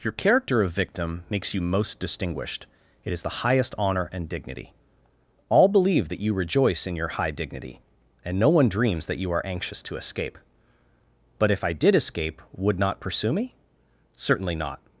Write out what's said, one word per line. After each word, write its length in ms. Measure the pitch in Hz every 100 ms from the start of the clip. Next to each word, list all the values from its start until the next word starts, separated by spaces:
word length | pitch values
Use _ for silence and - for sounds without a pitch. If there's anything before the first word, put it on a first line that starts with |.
Your 100 | 113
character 500 | - 190 254 - 123
of 80 | 95
victim 540 | 87 92 - 85 85 -
makes 240 | 101 -
you 80 | 98
most 380 | 87 95 107 -
distinguished. 640 | 95 - 90 76 60 - - _ _ _
It 80 | -
is 80 | 87
the 220 | - -
highest 300 | 120 131 123 -
honor 320 | 101 95 87
and 160 | 92 82
dignity. 460 | 82 - 64 - _ _ _ _ _ _ _ _
All 200 | 123 190
believe 420 | 202 185 165 82
that 120 | 90
you 120 | 107
rejoice 540 | 95 85 135 127 87 95
in 80 |
your 240 | 85 82 -
high 100 | 85
dignity, 520 | 76 76 67 64 60 _ _ _ _
and 140 | 90 92
no 100 | 117
one 180 | 170 123
dreams 380 | 92 120 82
that 140 | - 80
you 120 | 90
are 140 | 85
anxious 380 | 95 90 - -
to 140 | - 73
escape." 420 | - - 73 - _ _ _ _ _ _ _ _ _ _
"But 140 | 107
if 120 | 98
I 100 | 90
did 200 | 80 180
escape, 480 | 190 - - 80 - -
would 280 | - 98 92
not 200 | 98 -
pursue 320 | 95 - 107
me?" 220 | 170 247 _ _ _ _ _ _
"Certainly 400 | - - 135 92
not." 260 | 82 73 67 _ _